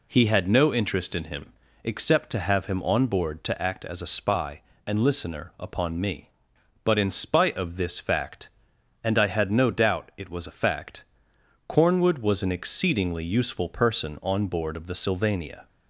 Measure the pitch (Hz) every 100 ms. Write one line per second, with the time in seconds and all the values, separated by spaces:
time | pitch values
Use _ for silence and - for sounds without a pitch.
0 | _ 127 113 107 90 117 151 117 104 95
1 | - 87 78 73 73 _ _ _ 113 -
2 | - 160 - 107 90 98 - 95 85 110
3 | 127 98 80 78 - - 92 95 - 87
4 | 87 - - 92 73 73 _ _ - 107
5 | 127 139 87 76 78 - - - 85 82
6 | 98 85 - _ _ _ _ _ - 104
7 | 98 - - 160 180 - 87 87 87 -
8 | - 80 69 - - _ _ _ _ _
9 | 117 110 104 101 98 110 127 90 110 85
10 | - - 92 87 87 - 110 73 - -
11 | - _ _ _ _ _ - 151 165 180
12 | 180 151 104 98 95 87 - - 185 120
13 | 90 85 82 110 120 - 87 - 117 110
14 | 76 76 92 95 101 87 80 80 87 90
15 | - 92 107 98 76 - - _